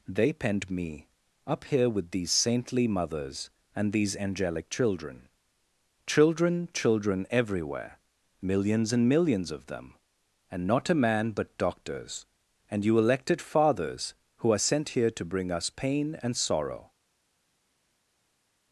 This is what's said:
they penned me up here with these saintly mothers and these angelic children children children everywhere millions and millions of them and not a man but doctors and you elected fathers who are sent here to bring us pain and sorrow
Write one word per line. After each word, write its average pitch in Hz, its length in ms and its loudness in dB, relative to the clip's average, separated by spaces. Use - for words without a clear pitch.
they 107 260 2
penned 101 360 -4
me 85 380 -6
up - 200 -6
here 123 240 2
with 98 220 -4
these 90 200 -2
saintly 123 560 0
mothers 80 640 -4
and 104 180 0
these 104 220 0
angelic 92 560 -4
children 78 580 -2
children 170 680 4
children 104 560 2
everywhere 85 720 -2
millions 104 500 2
and 120 160 4
millions 127 440 2
of 71 140 -10
them 65 300 -12
and 90 160 -6
not 120 240 2
a 180 40 4
man 113 380 2
but 101 260 -6
doctors 69 680 -6
and 104 140 -2
you 113 140 4
elected 131 420 2
fathers 104 760 0
who 113 140 2
are 101 120 2
sent 151 260 0
here 117 200 2
to 110 140 -8
bring 90 280 -4
us 87 180 -4
pain 147 540 -4
and 120 140 -4
sorrow 69 500 -4